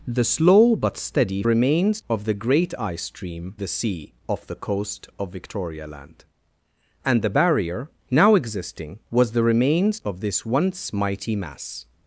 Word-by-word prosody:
The 120 Hz, 0 st, 0 dB
slow 195 Hz, -, +6 dB
but -, -, -2 dB
steady 100 Hz, -4 st, -1 dB
remains 150 Hz, -, +2 dB
of 110 Hz, -2 st, -1 dB
the 110 Hz, -1 st, 0 dB
great 140 Hz, -, +1 dB
ice 90 Hz, -6 st, -4 dB
stream 90 Hz, +1 st, -9 dB
the 100 Hz, -2 st, -6 dB
sea 90 Hz, -7 st, -4 dB, 0.2 s
off -, -, -4 dB
the -, -, -8 dB
coast 100 Hz, 0 st, -5 dB
of 100 Hz, -3 st, -6 dB
Victoria 85 Hz, -4 st, -7 dB
Land, 75 Hz, +2 st, -16 dB, 0.8 s
and 120 Hz, -4 st, +2 dB
the 110 Hz, -, 0 dB
barrier, 135 Hz, -, +1 dB, 0.2 s
now 195 Hz, +12 st, +7 dB
existing, 100 Hz, -, -3 dB
was 120 Hz, -1 st, +3 dB
the 120 Hz, 0 st, +2 dB
remains 150 Hz, -, +3 dB
of 95 Hz, -3 st, -5 dB
this 105 Hz, +2 st, -2 dB
once 185 Hz, +11 st, -1 dB
mighty 100 Hz, +1 st, -2 dB
mass. 85 Hz, -9 st, -8 dB
110 Hz, 155 wpm, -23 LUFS, 95-140 Hz, 0.8 s, now